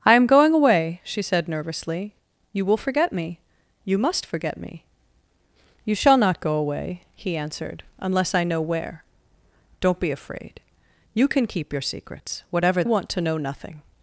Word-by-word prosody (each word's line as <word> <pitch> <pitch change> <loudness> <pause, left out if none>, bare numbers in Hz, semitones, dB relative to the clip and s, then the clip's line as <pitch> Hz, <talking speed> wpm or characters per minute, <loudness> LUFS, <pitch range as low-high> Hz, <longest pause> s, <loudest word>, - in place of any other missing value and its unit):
"I 225 - +9
am 245 +1 +8
going 290 +4 +8
away," 175 - +4
she 210 - -4
said 180 -4 0
nervously. 165 +5 -5 0.4
"You 195 -2 -2
will 210 +3 +3
forget 290 +8 0
me. 170 -1 -6 0.4
You 195 0 0
must 295 - 0
forget - - -5
me." - - -13 1.0
"You 215 -1 -1
shall 270 +5 +7
not 190 -8 +3
go 155 - -1
away," 150 +4 -3
he 180 -3 -5
answered, 150 - -7 0.2
"unless 185 0 0
I 180 - +3
know 165 -2 -1
where. 165 0 -5 0.8
Don't 180 -1 +1
be - - -1
afraid. - - -11 0.5
You 245 +5 +4
can 270 -5 +1
keep 170 -8 -7
your 140 - -3
secrets, - - -7
whatever 175 +1 +2
want 215 -4 0
to 180 - -2
know 160 -1 -1
nothing. 145 +1 -9
180 Hz, 165 wpm, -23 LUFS, 160-215 Hz, 1.0 s, I